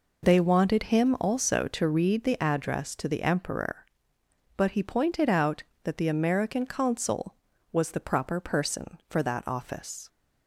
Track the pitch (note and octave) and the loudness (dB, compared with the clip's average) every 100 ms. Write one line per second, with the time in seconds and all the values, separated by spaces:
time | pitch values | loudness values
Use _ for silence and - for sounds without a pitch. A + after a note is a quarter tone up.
0 | _ _ F#3 F3+ F3 F3+ F#3+ A3 - A3+ | _ _ 4 4 6 4 4 2 2 4
1 | B3 B3+ F#3 B3+ - B1 - - D#3+ D#3 | 4 2 0 0 0 0 -2 -2 0 2
2 | F3 A3 B3+ B3 D#3 C#3+ - - - - | 2 2 0 0 0 0 -2 -4 -6 -8
3 | D3 D3+ - F3+ - - G1+ - _ _ | -4 -2 0 0 -2 -6 -6 -8 _ _
4 | _ _ _ _ _ - G3 G#3 F#3 A#3 | _ _ _ _ _ -2 0 0 -2 0
5 | D#4+ E4+ C#4+ F3 D3+ D3+ - _ - D#3 | 0 2 2 4 2 0 -12 _ -8 -2
6 | D#3+ D#3 E3 F#3 G#3+ B3+ B3+ - B3+ A#3+ | 0 2 2 0 0 -4 -4 -2 -2 0
7 | - - - _ _ _ _ E3 D#3+ D#3+ | -2 -4 -6 _ _ _ _ -2 -2 -4
8 | - C3+ C3 F3 - D#3 D3+ - - - | -2 -2 -2 -6 -2 -2 -2 -6 -10 -16
9 | _ E3 C3+ A#2+ - B2+ - - - - | _ -2 -2 -4 -4 -6 -6 -12 -10 -14
10 | - _ _ _ | -16 _ _ _